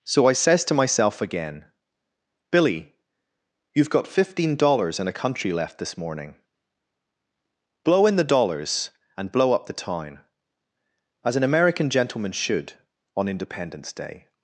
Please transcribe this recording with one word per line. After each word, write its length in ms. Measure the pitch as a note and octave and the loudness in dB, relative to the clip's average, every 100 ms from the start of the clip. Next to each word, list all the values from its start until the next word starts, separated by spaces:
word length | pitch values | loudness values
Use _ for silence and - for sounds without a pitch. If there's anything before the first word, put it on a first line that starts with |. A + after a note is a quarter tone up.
So, 220 | - - | 0 2
I 80 | C3 | 4
says 320 | C3 - F3 | 4 2 2
to 80 | - | 2
myself 480 | D3 C3 - G#2 - | 0 2 2 0 0
again: 440 | G2+ F2+ D#2 D2+ - _ _ _ _ _ _ _ _ | -6 -4 -6 -10 -18 _ _ _ _ _ _ _ _
'Billy, 460 | F3 D3+ E2 D#2+ _ _ _ _ _ _ _ _ | 2 2 0 -8 _ _ _ _ _ _ _ _
you've 200 | D3 D3 | 0 4
got 120 | C#3+ - | 2 0
fifteen 480 | - F#3+ - D#3+ | 0 0 0 -2
dollars 440 | C#3+ D3 C3 F2 E2 | 2 2 4 0 -2
and 80 | F#2 | -4
a 60 | |
country 400 | - B2+ C3 G2 | -2 -4 -2 -2
left 240 | E2+ D#2 - | -2 -4 -8
this 180 | F2 | -10
morning 400 | - E2 D2+ D2 - _ _ _ _ _ _ _ _ _ _ _ _ _ _ | -8 -8 -8 -12 -18 _ _ _ _ _ _ _ _ _ _ _ _ _ _
blow 220 | - F#3 G#3 | 2 4 4
in 80 | |
the 80 | G3 | 2
dollars 680 | C#3+ C#3 G#2 D2+ D#2 - - _ _ - | 2 2 2 -2 -4 -6 -8 _ _ -10
and 140 | F#2+ | -2
blow 200 | B2+ C3 | 2 2
up 140 | B2 - | 2 -2
the 160 | - | -12
town 400 | - F2 D2+ C#2+ _ _ _ _ _ _ _ _ _ _ | -8 -8 -8 -16 _ _ _ _ _ _ _ _ _ _
as 120 | A#2+ B2+ | -2 0
an 80 | |
American 460 | C3 D#3 F3 E3+ D3 | 2 4 2 2 0
gentleman 420 | C3 B2 A#2 G2+ | 0 0 -4 -6
should 420 | F#2 - F#2+ D2 - _ _ _ - | -4 -2 -2 -4 -20 _ _ _ -4
on 120 | G2 | -2
Independence 640 | F#2+ F#2+ - F2 D#2 C2+ | -4 -8 -8 -10 -10 -14
Day.' 380 | - D2 D#2 _ _ | -12 -12 -14 _ _